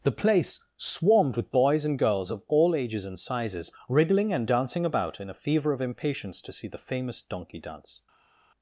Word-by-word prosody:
The - - +3
place 205 -4 +1
swarmed 190 - +4
with 120 - -4
boys 140 +4 +3
and 145 -3 -1
girls 95 -4 +1
of 110 -3 -6
all 160 +3 +4
ages 115 -9 -3
and 95 -2 -8
sizes, 110 -9 -3 0.2
wriggling 195 +10 +3
and 120 -9 -1
dancing 130 +8 +1
about 165 - -2
in 100 -1 -9
a 95 - -13
fever 150 0 +1
of 130 - -6
impatience 125 - -4
to - - -12
see - - -3
the - - -11
famous 130 -2 -5
Donkey - - -10
dance. - - -12
130 Hz, 190 wpm, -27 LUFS, 115-155 Hz, 0.2 s, swarmed